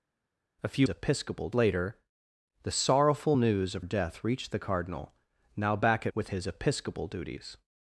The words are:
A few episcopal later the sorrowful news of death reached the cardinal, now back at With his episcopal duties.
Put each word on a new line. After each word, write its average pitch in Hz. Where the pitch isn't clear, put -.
A -
few 135
episcopal -
later 90
the -
sorrowful 143
news 104
of 92
death 90
reached 117
the 107
cardinal, 87
now 104
back 110
at 101
With 104
his 92
episcopal -
duties. -